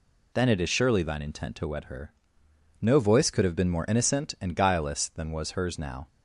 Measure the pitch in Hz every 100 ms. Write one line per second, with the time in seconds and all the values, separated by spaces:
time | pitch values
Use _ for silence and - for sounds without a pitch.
0 | _ _ _ 117 127 98 85 - 127 104
1 | 78 76 73 - 62 - 78 73 - 64
2 | 69 _ _ _ _ _ _ _ 107 143
3 | 101 117 165 - 92 82 90 85 82 113
4 | 117 139 156 - 95 82 95 87 73 73
5 | - - 80 80 78 - 90 82 71 64
6 | 76 _